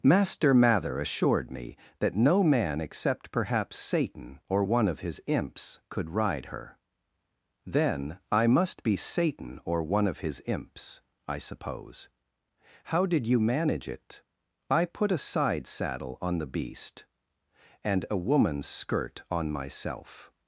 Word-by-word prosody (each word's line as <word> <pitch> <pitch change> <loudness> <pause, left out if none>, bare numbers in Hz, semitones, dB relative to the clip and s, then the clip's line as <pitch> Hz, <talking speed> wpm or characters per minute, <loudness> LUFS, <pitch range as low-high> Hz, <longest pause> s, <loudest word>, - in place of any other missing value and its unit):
"Master 165 -3 +6
Mather 120 -5 +5
assured - - +1
me 65 -2 -9 0.2
that - - +1
no 145 - +6
man 115 - +3
except 80 - -3
perhaps - - -1
Satan 65 +2 -3
or 100 +1 +3
one 110 +2 +3
of 80 -7 -3
his - - -6
imps - - -3
could 80 - -5
ride 100 -10 0
her." - - -11 0.9
"Then 75 +6 0
I 110 +2 +5
must 170 +9 +3
be 110 -3 +3
Satan 145 - -2
or 85 -1 0
one 100 +6 +2
of 90 - -3
his 80 -7 -5
imps, - - -6 0.3
I - - -4
suppose." - - -9 0.8
"How 180 +4 +2
did 160 -10 +1
you 120 -1 +4
manage 140 +8 +1
it?" - - -12 0.5
"I 170 - +5
put 200 +4 -1
a 185 - +3
side 140 - -1
saddle 65 -1 -5
on 90 -1 -1
the 80 - -4
beast; 65 - -7 0.8
and 100 -3 +1
a 105 - 0
woman's 90 - +2
skirt - - -3
on 85 -3 -1
myself." 70 -2 -7
105 Hz, 145 wpm, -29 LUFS, -, 0.9 s, Master